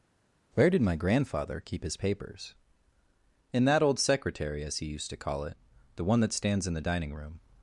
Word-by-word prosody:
Where 170 - +7
did 190 +1 +3
my 85 -5 +2
grandfather 120 - 0
keep - - -9
his - - -4
papers?" 100 +1 -5 1.0
"In 125 0 +4
that 150 +3 +6
old 140 -4 +4
secretary, 75 - 0
as 75 +1 -3
he 80 - -7
used 75 -1 -7
to - - -8
call 70 0 -5
it; - - -9 0.4
the 85 - -4
one 115 +4 +4
that 110 - +2
stands 100 -3 0
in 85 - -2
the 80 - -4
dining 85 -3 -3
room. 75 +2 -13
90 Hz, 195 wpm, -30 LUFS, 75-125 Hz, 1.0 s, Where